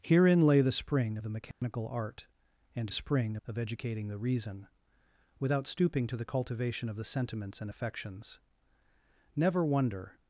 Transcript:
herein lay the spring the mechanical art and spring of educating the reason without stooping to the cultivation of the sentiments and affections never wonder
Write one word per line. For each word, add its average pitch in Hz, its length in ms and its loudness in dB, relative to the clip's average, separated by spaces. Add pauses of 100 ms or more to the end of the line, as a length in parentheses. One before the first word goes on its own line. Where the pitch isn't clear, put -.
herein 175 460 6
lay 143 140 8
the 131 100 4
spring 117 500 -2
the 110 80 -6
mechanical 110 580 -6
art 117 380 -8 (480)
and 117 200 -4
spring 117 460 0 (100)
of 110 120 -6
educating 113 480 -4
the 104 120 -6
reason 107 500 -4 (720)
without 135 260 0
stooping 156 400 2
to 117 100 -4
the 113 80 -6
cultivation 120 640 -4
of 104 60 -4
the 110 100 -6
sentiments 113 560 -4
and 107 80 -6
affections 104 720 -10 (960)
never 170 300 2
wonder 127 500 0 (160)